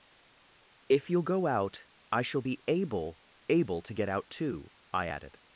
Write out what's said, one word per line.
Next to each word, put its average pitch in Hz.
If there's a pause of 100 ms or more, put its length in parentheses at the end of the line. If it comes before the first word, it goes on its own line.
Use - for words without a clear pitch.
(880)
"If 139
you'll 175
go 185
out 101 (260)
I 117
shall 131
be 127
able 117 (280)
able 123
to -
get 101
out 98
too," 117 (200)
I 87
added. 73 (180)